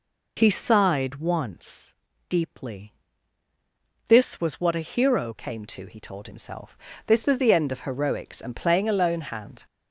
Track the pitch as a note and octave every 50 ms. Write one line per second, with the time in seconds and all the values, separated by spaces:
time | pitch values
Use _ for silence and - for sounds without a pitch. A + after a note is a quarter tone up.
0 | _ _ _ _ _ _ _ - A3+ G#3+ - - - - A#3 G#3 G3+ F#3 D#3 C#3
1 | C3+ C3 C3+ C#3 D#3 E3+ F3 E3 C3+ A2 F2 - - - - - - - _ _
2 | _ _ _ _ _ _ - F3 E3 _ _ - - A#2+ G#2+ G2 G#2 G#2+ _ _
3 | _ _ _ _ _ _ _ _ _ _ _ _ _ _ _ _ _ _ _ _
4 | _ - A3+ B3 B3 - - - F3+ D#3+ - - F3 E3+ E3 E3 D#3+ - - -
5 | B3+ C#4 B3+ E3+ B2 A#2 A2 - - - A#2 A2+ G#2 - - - F#2+ G2 - A2+
6 | - - G2 G2+ G#2 - - - - - G#2 G#2 - - - _ - - - -
7 | - - A3 A#3+ - C#4+ C4+ B3 C4 A#3 G3 E3 D#3 C3+ C3 - - D3 B2+ C3
8 | D3 C#3+ A#2+ G2 - _ - - - A#2+ A#2+ - - E3+ E3+ F#3 G3+ A3 G#3 G3
9 | F3+ E3+ E3+ E3+ D3 - A#2 A2 G#2 A2 A#2+ - - _ _ _ _ _